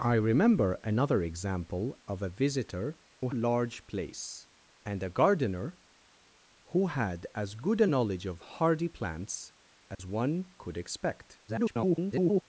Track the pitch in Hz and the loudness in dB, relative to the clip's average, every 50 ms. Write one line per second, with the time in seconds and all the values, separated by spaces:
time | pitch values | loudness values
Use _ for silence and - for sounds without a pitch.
0 | - 120 120 113 107 113 113 143 202 240 226 151 110 92 - - - 107 104 117 | 2 4 4 4 6 6 6 6 6 6 6 6 4 2 2 0 0 0 2 2
1 | 135 139 139 101 85 85 82 85 87 101 95 90 85 - 95 90 104 131 - - | 2 2 2 2 2 0 -4 -4 -4 -2 -2 -2 -2 -4 -4 -2 -2 -4 -6 -8
2 | _ - 101 90 101 92 92 98 135 143 135 135 110 - - 90 104 139 165 - | _ -8 -6 -4 -4 -6 -2 0 -2 0 0 -2 -4 -4 -6 -4 -4 -6 -6 -10
3 | _ _ _ _ - 127 - 117 113 117 120 120 120 120 - - - - - 95 | _ _ _ _ -6 -4 -2 0 2 2 2 2 0 -2 -4 -12 -12 -6 -4 -4
4 | 82 69 - - - - - - - _ _ _ _ _ _ _ _ 104 101 95 | -4 -4 -8 -12 -12 -12 -14 -16 -18 _ _ _ _ _ _ _ _ -6 -6 -4
5 | 95 92 90 123 139 190 202 160 139 101 92 87 104 160 185 - _ _ _ _ | -4 -4 2 2 4 4 4 2 0 -2 -2 -2 -6 -8 -10 -12 _ _ _ _
6 | _ _ _ _ _ _ _ _ _ _ _ _ _ - - 180 196 175 135 135 | _ _ _ _ _ _ _ _ _ _ _ _ _ -2 0 0 0 2 0 0
7 | 113 95 87 87 90 - - 110 104 101 104 110 127 190 226 208 214 156 147 131 | 0 0 -2 -4 -8 -10 -6 -6 -6 -6 -6 -4 -2 0 4 4 4 4 4 2
8 | 117 101 95 90 90 95 87 85 - - - - 165 165 165 151 170 170 - - | 2 2 0 -2 -4 -6 -8 -8 -14 -18 -4 0 2 2 2 2 0 -6 -4 -6
9 | 113 87 80 80 98 - - - - - _ _ _ _ _ _ _ _ - - | -6 -6 -4 -6 -8 -8 -10 -10 -12 -16 _ _ _ _ _ _ _ _ -14 -12
10 | 92 92 98 110 120 139 160 180 185 180 - _ - 87 80 87 87 - - - | -8 -4 -2 -2 0 0 -2 -2 -6 -8 -14 _ -10 -8 -8 -8 -8 -8 -10 -4
11 | - 175 - - - _ - - _ - 220 - 233 214 - 226 - 190 170 165 | -4 -4 -4 -6 -16 _ -20 -20 _ -8 -2 -2 -2 0 0 0 2 2 2 2
12 | 175 196 208 196 185 170 208 185 - | 0 -2 0 2 2 4 4 2 2